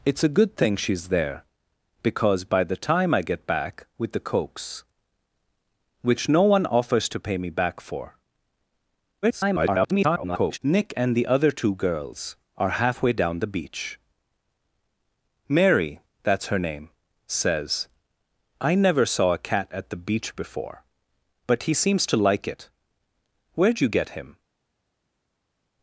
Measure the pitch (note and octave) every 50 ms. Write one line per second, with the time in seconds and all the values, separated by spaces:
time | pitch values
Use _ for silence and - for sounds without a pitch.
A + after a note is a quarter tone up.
0 | _ C#3+ C3+ - - D3+ C#3+ D#3+ A3 G3+ - - - A2+ G2+ F#2+ - - G2 F2
1 | E2 F2+ F#2 F2 D#2 C#2+ C#2 C#2 _ _ _ _ _ _ _ _ _ _ _ _
2 | - A#2 - - A#2 G#2 G2 F#2 F#2 _ - F#2 F#2 E2+ F#2 - - - D#3+ F3+
3 | F#3 F3+ C#3 G2+ E2 - F2 E2 _ - E2+ D2+ C#2+ D#2+ - - - _ _ -
4 | A#2 A2 - G2+ _ - - G2 D#2 C#2 _ - - - - - _ _ _ _
5 | _ _ _ _ _ _ _ _ _ _ _ _ _ _ _ _ _ _ _ _
6 | - A#2+ A#2+ - - - D3 E3 G3 G#3 G3+ G3 F#3 - A#2+ A#2+ A#2 - B2+ A2+
7 | - - - F#2 - G#2 G2 F#2 F2+ F2 E2 - F2+ F2 - - - - - C#2+
8 | B1 - _ _ _ _ _ _ _ _ _ _ _ _ _ _ _ _ _ _
9 | _ _ _ _ - A3+ - - F#3+ G3+ F#3+ E3+ D#3+ - F#2+ F#2+ F#2 - F#3 G3+
10 | - D3 E3 - - F2+ F2+ - G2+ D#2+ - - - C3+ E3+ G#3 G#3 _ - -
11 | B2 B2 A#2+ A#2 A#2+ - B2+ C#3 D3+ D3 C3+ - - G#2+ G2 F#2 F#2+ F2+ E2+ D2+
12 | D2 B1 A#1 - - - - _ _ _ _ - G2+ F#2+ F#2 - A#2 B2 B2 -
13 | - A#2+ A#2+ G2+ F2+ E2+ E2+ E2+ G#2+ G#2 G2 F2 D2 C#2 - - - - - _
14 | _ _ _ _ _ _ _ _ _ _ _ _ _ _ _ _ _ _ _ _
15 | _ _ _ _ _ _ _ _ _ _ C#3 E3 F#3+ G3 D#3+ G#2 E2 D2+ D2 -
16 | _ _ _ _ _ G#2 G2 F#2+ - - G#2+ F#2+ F2+ E2 D2+ D2 D2+ - _ _
17 | _ _ _ _ _ - - - - F#2 E2 D2+ D2+ D2+ - - - _ _ _
18 | _ _ _ _ _ _ _ _ _ _ _ _ - C#3+ F3+ G3 G3 F#3+ E3 C#3
19 | A#2 - - - G2 F2+ F2 E2 - - A2+ G2+ F#2+ _ - F#2+ F#2 _ - F2+
20 | F2 G2+ G#2+ A2+ - - - - - - - - A#1 - G1+ - _ _ _ _
21 | _ _ _ _ _ _ _ _ _ - B2 A#2 - E3 D3+ - - G3+ G3+ -
22 | - - - A2 G2+ G2 G2+ G2+ - - - - - _ _ _ _ _ _ _
23 | _ _ _ _ _ _ _ _ _ _ _ - F3+ A3 A#3+ - D3 A2+ G2+ F#2
24 | D#2 - - - C2+ C2 - _ _ _ _ _ _ _ _ _ _ _ _ _
25 | _ _ _ _ _ _ _ _ _ _ _ _ _ _ _ _